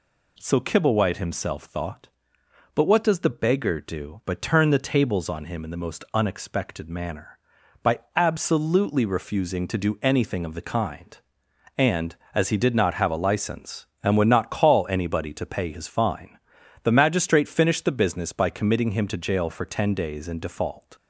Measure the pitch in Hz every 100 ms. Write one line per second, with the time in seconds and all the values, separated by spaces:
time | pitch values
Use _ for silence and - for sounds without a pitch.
0 | _ _ _ _ - 127 - 202 156 107
1 | 92 87 87 - 87 73 - 78 82 -
2 | - _ _ _ _ _ _ - 156 214
3 | 220 185 151 - 113 139 113 78 - 80
4 | 71 85 - 87 - 160 156 143 - 143
5 | 139 101 82 80 78 85 80 85 85 -
6 | - 107 107 - - 98 - - 80 87
7 | 87 76 - - _ _ _ _ - 120
8 | _ - 175 160 - 160 156 180 202 139
9 | 110 92 - 101 90 92 90 104 104 104
10 | 131 135 110 92 82 80 - 120 95 71
11 | - - _ _ _ _ - - 131 87
12 | 82 - _ - 95 104 123 117 92 87
13 | 90 80 92 107 - - - - _ _
14 | 104 104 107 120 - - 156 120 90 95
15 | 87 82 78 - - - 87 76 - -
16 | 110 73 - - _ _ - - 117 120
17 | 156 175 - 151 147 - 160 160 - 127
18 | 95 90 85 - 92 - 104 113 117 101
19 | 101 92 85 95 85 - 90 - 104 95
20 | 80 76 80 82 87 - 82 - _ -